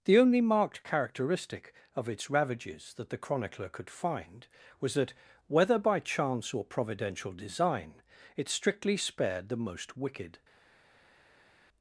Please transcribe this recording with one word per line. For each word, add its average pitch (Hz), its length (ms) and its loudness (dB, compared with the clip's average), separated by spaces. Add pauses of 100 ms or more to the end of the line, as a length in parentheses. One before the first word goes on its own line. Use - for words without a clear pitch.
The 190 120 8
only 247 240 8
marked 214 400 2
characteristic - 920 -2 (200)
of 120 140 -4
its 107 180 -6
ravages 127 680 -2
that - 160 -10
the 120 80 -6
chronicler 107 500 -4
could - 220 -12
find 120 560 -6 (320)
was 135 160 -2
that, 135 180 2 (320)
"whether 185 320 4
by 208 220 2
chance 131 560 -2
or 107 100 -2
providential 104 680 -4
design, 98 680 -2 (340)
it 143 140 -4
strictly - 480 0
spared 92 520 -4
the 123 80 -4
most 107 420 -8
wicked." 120 420 -8 (1400)